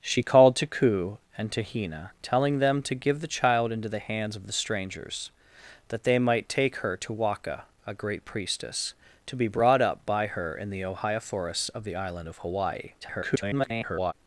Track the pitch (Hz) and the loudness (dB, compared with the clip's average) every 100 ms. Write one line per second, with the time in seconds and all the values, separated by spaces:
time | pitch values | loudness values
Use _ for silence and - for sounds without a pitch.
0 | - - - 131 131 127 147 - 127 98 | 0 -2 8 10 10 8 -4 2 4 4
1 | 90 104 _ - 107 - 107 117 95 78 | -2 -6 _ -8 -4 -4 -4 -4 -6 -6
2 | 80 - - 123 143 139 135 139 - 127 | -14 -14 0 2 2 2 2 2 -2 -2
3 | 143 143 160 - 127 120 117 113 107 107 | 0 -2 -4 0 4 4 2 -2 -4 -6
4 | - 110 107 104 98 - - 107 95 85 | -4 -4 -4 -6 -6 -6 -4 -4 -4 -10
5 | - - - _ _ - - - _ 113 | -10 -12 -12 _ _ -20 -20 -20 _ -2
6 | - 123 123 117 - - 135 - 104 92 | 2 4 4 2 0 0 0 0 -6 -4
7 | - 110 110 101 - 67 - _ - 101 | -6 -2 -2 -2 -6 -10 -12 _ -14 -6
8 | 104 101 - 110 90 - - - - - | -6 -6 -6 -8 -4 -6 -6 -6 -8 -10
9 | - _ - 127 117 113 117 131 110 - | -20 _ -12 -2 0 4 6 6 4 0
10 | - 104 107 - 85 - 101 98 92 92 | -2 0 0 -4 -6 -6 -6 -6 -6 -4
11 | 107 110 - 101 85 85 - 120 104 87 | -2 -2 -4 -4 -2 -4 -4 -6 -8 -6
12 | 95 87 82 - 87 95 92 - - _ | -6 -6 -10 -8 -6 -2 -2 -4 -12 _
13 | - - - - 101 139 - 117 - 92 | -10 -6 -2 -2 -2 -2 -2 -4 -4 -2
14 | 90 - | -2 -4